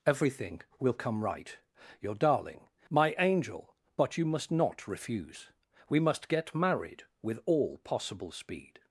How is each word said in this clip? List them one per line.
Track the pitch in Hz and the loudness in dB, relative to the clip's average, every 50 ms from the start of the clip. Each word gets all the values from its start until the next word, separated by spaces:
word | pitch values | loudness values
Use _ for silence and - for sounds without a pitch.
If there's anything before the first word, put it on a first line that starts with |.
| _ | _
Everything | 151 139 - 160 135 131 - 110 87 - - - _ _ _ | 4 4 4 2 0 0 -2 -8 -8 -8 -12 -16 _ _ _
will | 135 127 113 | 0 0 0
come | - - 123 110 107 107 | 2 -2 -2 -2 0 -2
right, | 101 82 76 - - - - _ _ _ - - - - _ | -2 -4 -4 -8 -14 -18 -18 _ _ _ -20 -20 -20 -16 _
your | - 101 107 | -8 -8 -2
darling, | 101 156 151 139 110 85 80 - - - _ _ _ _ _ | 2 4 4 4 2 0 -8 -12 -14 -20 _ _ _ _ _
my | 156 147 156 156 - - | 4 4 4 4 4 2
angel.... | 180 190 190 180 139 - - 80 - _ _ _ _ _ _ | 2 4 4 2 0 -2 -8 -12 -14 _ _ _ _ _ _
But | - 143 131 - | 0 0 0 2
you | - 165 | -2 0
must | 156 156 151 - - | 0 0 -2 -2 0
not | 165 160 160 107 - - - | 2 2 2 2 0 -6 -8
refuse: | - 95 - - - 117 101 80 71 - - - - _ _ _ _ _ - - | -8 -8 -8 -4 -4 -4 -4 -4 -8 -14 -18 -20 -20 _ _ _ _ _ -20 -6
we | _ 147 151 | _ 2 2
must | 160 160 - - - | 4 2 0 0 -2
get | _ 160 160 - - - | _ -2 -2 -2 -4 -2
married | 156 180 185 170 107 85 80 - - - _ _ _ | 0 0 2 0 0 -4 -8 -12 -16 -20 _ _ _
with | - 110 113 113 _ | -6 -6 -6 -4 _
all | - 165 151 120 - - | 2 2 4 2 0 -2
possible | - _ - 139 123 - - 110 92 98 85 | -10 _ -4 -4 -4 -4 -6 -8 -8 -10 -10
speed." | - - - - 90 71 69 69 _ - _ _ | -10 -14 -12 -10 -12 -12 -12 -18 _ -20 _ _